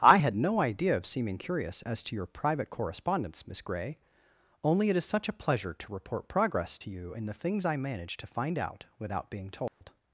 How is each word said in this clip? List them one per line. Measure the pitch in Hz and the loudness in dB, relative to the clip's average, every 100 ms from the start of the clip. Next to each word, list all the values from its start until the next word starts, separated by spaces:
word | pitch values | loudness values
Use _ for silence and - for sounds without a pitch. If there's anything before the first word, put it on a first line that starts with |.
"I | 117 | 12
had | 190 143 | 10 6
no | 101 160 226 | 2 2 2
idea | 135 101 185 | 0 2 2
of | 110 | 2
seeming | - 131 113 92 | 0 -2 -2 -4
curious | - 175 85 - | -4 -4 -4 -6
as | - 113 | -4 -2
to | - | -2
your | 110 | -4
private | 90 - 147 151 - | -6 -2 0 0 -4
correspondence, | - 98 - - 185 90 - - | -4 -4 -2 -2 0 -2 -6 -8
Miss | - | -10
Gray. | - 87 104 160 _ _ _ _ _ _ | -6 -4 -4 -10 _ _ _ _ _ _
Only | 151 180 214 | 2 4 4
it | 180 | 2
is | - | 2
such | 214 - | 0 -2
a | |
pleasure | - - 123 92 | -4 0 0 0
to | 78 - | -8 -8
report | 98 - 117 - | -10 -4 -6 -2
progress | 185 214 90 85 - | 0 2 0 -2 -6
to | - | -8
you | 92 87 | -10 -8
in | 117 107 | -6 -6
the | |
things | 107 170 208 | -4 -4 0
I | 180 147 | 0 -2
manage | 139 110 87 - | -4 -6 -8 -10
to | - | -8
find | - 139 165 | -4 -2 -2
out | 92 - - _ | -4 -8 -20 _
without | 104 98 - | -4 -4 -4
being | 104 95 | -10 -10
told." | - 131 _ - _ _ | -6 -8 _ -20 _ _